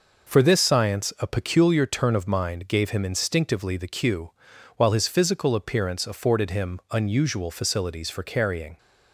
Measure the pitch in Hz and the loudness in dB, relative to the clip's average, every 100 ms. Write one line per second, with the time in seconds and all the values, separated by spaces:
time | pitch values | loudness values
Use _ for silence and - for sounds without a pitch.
0 | _ _ - 139 131 185 - 127 107 98 | _ _ 2 4 6 4 4 2 2 0
1 | - - - - - 165 170 160 135 - | -6 -6 -4 -4 0 4 4 4 0 0
2 | 123 110 92 95 87 87 90 107 104 107 | 2 2 0 -2 -2 -6 -2 0 0 -2
3 | 95 92 - 165 151 104 95 92 90 - | -2 -4 0 0 0 -2 -2 -6 -6 -2
4 | 127 90 82 _ - - - _ 117 110 | -2 -2 -8 _ -20 -20 -20 _ 2 4
5 | - - 180 196 143 113 - 117 92 90 | 0 0 0 0 0 0 -2 -2 -2 -4
6 | - - 127 113 98 98 90 90 _ 113 | -8 -2 2 2 0 -2 -4 -6 _ -2
7 | 104 113 151 143 87 - - 107 90 80 | 0 0 0 -2 -6 -4 -4 -2 -4 -6
8 | 82 - - 127 107 85 78 82 _ _ | -10 -10 -6 -2 -2 -2 -8 -16 _ _
9 | _ | _